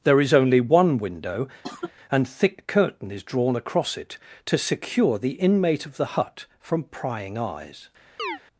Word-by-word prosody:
There 140 -2 +7
is 140 - +1
only 130 -2 +7
one 165 +3 +5
window, 90 -7 -6 0.6
and 135 -2 +2
thick 190 +9 -1
curtain 195 - +1
is 100 -2 -11
drawn 125 -1 0
across 120 - -2
it, - - -12 0.3
to - - +2
secure - - 0
the 130 +1 -3
inmate 180 -4 +2
of 145 -5 -15
the - - -3
hut - - -4
from 165 -2 -3
prying 115 -8 -8
eyes. 75 -11 -8
130 Hz, 155 wpm, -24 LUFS, 115-160 Hz, 0.6 s, There